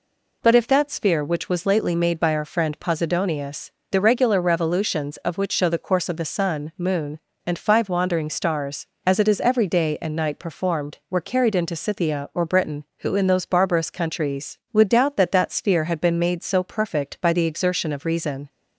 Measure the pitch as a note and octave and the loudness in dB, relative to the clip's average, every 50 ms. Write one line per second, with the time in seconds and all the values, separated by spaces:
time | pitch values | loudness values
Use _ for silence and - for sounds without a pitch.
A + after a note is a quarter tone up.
0 | _ _ _ _ _ _ _ _ - A3+ A3+ A#3+ A#3 - C4 C#4+ D4 - - - | _ _ _ _ _ _ _ _ 2 4 4 4 4 4 2 2 2 -2 -6 -2
1 | - G3 E3+ D3+ D3 D3 E3+ E3 - - F3+ E3+ - G3 G3 A3 - F3+ E3+ E3+ | 0 0 0 0 0 -2 -2 -4 -2 -4 -4 -2 0 0 0 2 2 0 0 0
2 | E3+ E3+ E3+ D#3+ - D#3+ D#3 D3+ D3+ - - F3+ E3 D#3 D3+ _ - F#3 E3 D#3+ | 0 0 0 0 0 0 0 -2 -4 -4 -2 -2 -2 -2 -2 _ -4 -4 -2 -2
3 | E3+ D#3 E3+ F3 G3 F#3+ D3+ C#3+ C#3+ C#3 C#3+ - - - _ _ _ _ - F#3+ | 0 -2 0 -2 0 -2 -2 -4 -4 -8 -10 -12 -14 -16 _ _ _ _ -2 2
4 | F#3 A3 B3+ A#3+ C4 A#3 G#3+ F#3 F3 F3+ E3+ E3 E3+ D#3+ F3 F#3 G#3 - - D#3 | 4 2 4 4 2 2 2 2 2 2 2 2 2 0 0 0 0 0 -2 -4
5 | C#3+ C#3+ D3 - - F#3 E3 - G3+ G3 - - F#3 E3+ E3 E3 - - F#3+ F3+ | -4 -4 -8 -4 -6 -4 -2 -2 -4 -2 0 0 0 0 0 -2 0 0 0 0
6 | - - E3 E3 D#3+ - - - G3 F#3+ D#3+ D3 D3 D#3+ _ - F3 F#3 F#3+ E3+ | 0 -4 -4 -4 -6 -6 -2 -2 -2 -2 -2 -4 -6 -8 _ -4 -2 0 0 -2
7 | D3+ D3 D3 D#3 _ _ _ _ _ - F3 - - - G#3+ A3+ A3 F#3+ F3+ F3 | -2 -4 -8 -12 _ _ _ _ _ -6 -6 -2 2 2 4 4 2 0 0 0
8 | F3+ F#3 F3+ E3 D3+ D#3 - - - E3+ D#3 D3+ C#3+ C#3 D3 - - _ _ _ | 0 0 0 -2 -2 -2 -6 -2 -2 -2 -2 -2 -4 -6 -8 -10 -14 _ _ _
9 | _ F#3 F#3+ G3 G3+ G#3+ G#3 - - A#3+ B3 B3+ G#3+ E3 - F3 E3 D#3 D3+ - | _ 0 2 4 4 2 2 2 2 0 2 2 0 2 2 0 2 0 -2 -4
10 | - D#3 D3+ D#3+ D#3+ D#3 D3+ _ - E3+ - - - F#3 E3+ D3+ C#3+ D3 - _ | -4 -4 -4 -2 -2 -4 -4 _ -10 -12 -8 -4 -2 -2 -2 -2 -4 -6 -10 _
11 | _ _ F#3 F3 - - - B3+ B3+ A3+ F#3+ F3+ E3+ - E3+ - - - G3+ - | _ _ -4 -4 -4 -2 0 0 2 2 2 0 -2 -2 -6 -4 -4 -6 -2 0
12 | F3 D#3 D3+ C#3+ C#3 - _ - E3+ D#3 - F#3 - - D3 D3 D3 _ _ _ | 0 0 0 -2 -6 -4 _ -4 -2 2 2 0 0 0 -6 -8 -10 _ _ _
13 | - C3 - G3+ F#3+ F#3 F#3 F#3 - _ - F3 F#3+ F#3 F3+ E3 D#3+ - - - | -4 -2 0 2 2 2 2 2 2 _ 2 2 2 2 2 -2 -2 -4 -4 -4
14 | F3 D#3+ - - D#3 C#3+ C#3 C#3 - - - _ _ _ - G#3+ G#3+ F#3+ A#3 A#3 | -4 -4 -2 -2 -2 -2 -2 -6 -8 -10 -16 _ _ _ 4 4 4 6 4 2
15 | C4+ C#4+ - - F#3 E3+ - F#3 F#3 - - - _ G#3 F3+ E3 D#3 E3+ E3+ D#3 | 2 2 2 0 0 2 4 0 0 0 -4 -4 _ 0 2 2 2 -2 -2 0
16 | - F3 E3+ E3+ E3+ F3 F3+ E3+ - - - F#3 F#3 - - - G#3+ - - D3+ | 2 2 2 2 0 0 -2 -4 -4 -2 -2 -2 -2 -2 -4 -4 -4 -2 -2 -4
17 | C#3 _ - _ - E3+ E3+ F3 E3 E3 D3+ - F3+ F3+ F3 - - D#3 D3+ C#3 | -4 _ -8 _ 0 2 2 2 0 0 0 0 -2 -2 -2 -2 -4 -4 -4 -4
18 | - E3 E3 E3+ - D3+ C#3 C3+ C#3+ C#3 _ _ _ _ _ | -2 -2 -2 -2 -2 -4 -6 -6 -10 -12 _ _ _ _ _